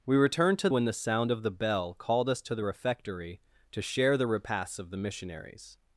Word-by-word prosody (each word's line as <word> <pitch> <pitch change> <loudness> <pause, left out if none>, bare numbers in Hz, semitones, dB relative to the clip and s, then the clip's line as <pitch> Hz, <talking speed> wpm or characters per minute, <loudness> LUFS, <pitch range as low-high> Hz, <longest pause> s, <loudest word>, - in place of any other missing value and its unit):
We 130 - +2
returned 165 +7 +5
to 195 - +3
when 125 -8 +3
the 115 - 0
sound 115 +1 0
of 115 -2 0
the 110 -1 -1
bell 95 -2 -2
called 120 +5 +1
us 130 -2 0
to 115 - -4
the 110 - -4
refectory 100 -4 -5 0.3
to - - -5
share 135 +2 +3
the 130 -2 +1
repasts 105 -4 -3
of 95 -4 -11
the 95 - -9
missionaries. 95 -5 -9
110 Hz, 210 wpm, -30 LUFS, 100-125 Hz, 0.3 s, returned